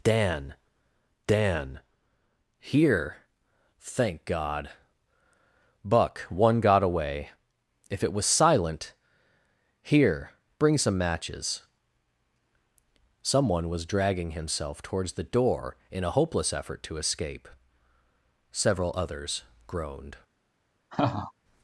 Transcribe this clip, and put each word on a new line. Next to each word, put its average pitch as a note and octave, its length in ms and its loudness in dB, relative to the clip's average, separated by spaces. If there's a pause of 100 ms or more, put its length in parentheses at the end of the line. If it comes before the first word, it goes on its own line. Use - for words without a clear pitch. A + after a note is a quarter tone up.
"Dan F#2 520 0 (720)
dan!" F2 540 0 (800)
"Here!" B2 580 2 (640)
"Thank G2+ 460 -4
God!" D2+ 440 -4 (1120)
"Buck, G2+ 360 2 (100)
one A2+ 300 4
got G2+ 240 6
away! D2 460 -2 (600)
If G2+ 140 -4
it G2 100 -2
was G#2 120 -2
Silent G#2 680 2 (880)
Here! G2+ 500 2 (260)
Bring D3+ 200 4
some G2+ 200 2
matches." - 680 -4 (1600)
Someone F2+ 480 2
was E2+ 160 -4
dragging F#2+ 460 0
himself D#2+ 500 -8
towards F#2+ 320 -6
the F2 100 -8
door G#2 540 0 (140)
in F#2 120 -4
a F2 80 -2
hopeless C3+ 400 0
effort C#2+ 320 -8
to D#2 140 -10
escape. D2 500 -8 (1040)
Several F#2 440 0
others D2+ 480 -6 (240)
groaned. C#2+ 500 -10 (1500)